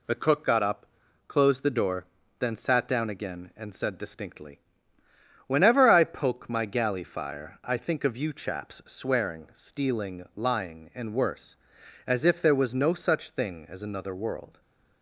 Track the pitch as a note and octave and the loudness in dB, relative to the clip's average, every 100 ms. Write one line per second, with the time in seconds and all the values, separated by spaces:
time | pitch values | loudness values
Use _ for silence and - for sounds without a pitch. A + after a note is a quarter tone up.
0 | - A#2 - D3 - A2+ G#2 G#2 _ _ | -4 0 2 2 2 2 2 -2 _ _
1 | _ _ _ C#3+ C#3 C3 C#3+ A#2+ G2 F#2 | _ _ _ 4 4 4 0 0 0 -2
2 | - _ _ _ A#2+ A2+ - B2 - B2 | -6 _ _ _ -4 -2 2 2 2 -2
3 | A2+ G2 G2 F2 F2+ - G#2+ - G#2+ F#2+ | -2 -4 -6 -8 -12 -12 -12 -4 -6 -4
4 | G#2 - G2 - D2+ C#2+ _ _ _ _ | -10 -8 -10 -10 -16 -16 _ _ _ _
5 | _ _ _ _ _ C#3 F#3+ B3+ B3+ F3+ | _ _ _ _ _ 4 6 6 6 6
6 | E3 - C3+ - - A#2 A2 A#2+ A2 F#2 | 4 0 -2 -2 -4 -4 -2 0 0 -2
7 | E2 - C#2+ C#2+ D2+ - - B2 - D#3+ | -6 -8 -6 -8 -12 -14 -6 -4 -2 0
8 | C#3 A#2 D#3 - - D2+ - - - - | -2 -2 -6 -4 -6 -6 -8 -18 -14 -8
9 | B2+ B2+ G2 D#2+ D#2 - - - C3+ A#2 | 0 0 0 -6 -14 -14 -10 -2 -2 0
10 | G2 F2+ F2+ - B2 A#2 F2+ D#2+ D#2+ - | -4 -8 -14 -4 -2 -2 -4 -12 -14 -10
11 | A2+ A2 A2+ C#2+ - - _ _ - - | -4 0 0 -2 -16 -20 _ _ -20 -18
12 | - B2 D#3 E3+ D#3+ C#3 B2+ B2+ D3 F3 | -4 2 2 4 4 4 2 2 0 2
13 | - D#3+ - - G#2 E2 D#2 F#2 G#2 G2 | 0 0 -2 -4 -4 -6 -12 -10 -6 -6
14 | F#2+ F#2 A2 E2 - _ _ _ _ _ | -6 -4 -4 -6 -10 _ _ _ _ _